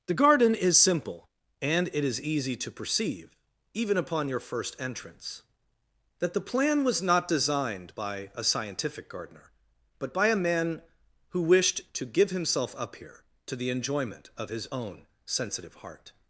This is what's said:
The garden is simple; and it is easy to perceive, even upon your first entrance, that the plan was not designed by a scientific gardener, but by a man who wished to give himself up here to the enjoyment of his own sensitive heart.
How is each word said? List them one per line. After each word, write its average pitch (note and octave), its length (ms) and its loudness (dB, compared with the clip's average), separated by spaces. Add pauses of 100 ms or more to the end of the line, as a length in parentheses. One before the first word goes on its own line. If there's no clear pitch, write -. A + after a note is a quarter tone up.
The F3 60 0
garden B3 420 8
is F3+ 240 4
simple; A#2+ 500 2 (320)
and E3 320 2
it D3 120 0
is B2+ 160 0
easy C3+ 360 -2
to - 140 -8
perceive, A2+ 680 -4 (380)
even G3+ 220 0
upon D#3 320 -2
your B2+ 120 -2
first - 400 -6
entrance, - 640 -10 (760)
that F3 160 -2
the G3 60 0
plan C#4+ 440 2
was F3+ 180 0
not F3 260 2
designed B2+ 680 0
by G2+ 400 -6
a A2+ 80 -6
scientific G#2+ 640 -4
gardener, E2 440 -14 (480)
but C3 140 -6
by G3 140 2
a A3+ 80 4
man E3+ 460 0 (480)
who F3+ 120 -2
wished F3+ 520 4
to C3+ 120 -6
give E3 240 2
himself D#3+ 480 -2
up B2 180 -8
here - 280 -20 (220)
to C3 100 -6
the B2+ 140 -2
enjoyment B2+ 680 -4
of A2+ 120 -6
his A2 220 -6
own A#2 340 -8 (200)
sensitive F#2+ 500 -6
heart. - 360 -16 (180)